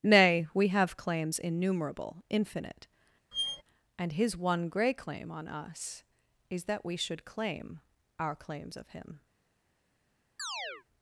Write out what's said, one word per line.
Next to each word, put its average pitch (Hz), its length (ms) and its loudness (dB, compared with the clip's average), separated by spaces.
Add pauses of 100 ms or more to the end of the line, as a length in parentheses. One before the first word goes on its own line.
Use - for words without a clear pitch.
Nay, 180 500 8
we 196 160 4
have 190 280 4
claims 160 400 -2
innumerable, 170 920 -2
infinite; - 580 -2 (1120)
and 175 160 -4
his 196 220 2
one 175 340 0
grey 233 240 0
claim - 360 -10
on 160 180 -10
us - 560 -12 (460)
is 180 140 -6
that - 220 -4
we 175 100 -4
should 165 280 -6
claim 165 560 -6 (380)
our 156 160 -2
claims - 420 -10
of - 140 -14
him. - 300 -14 (1800)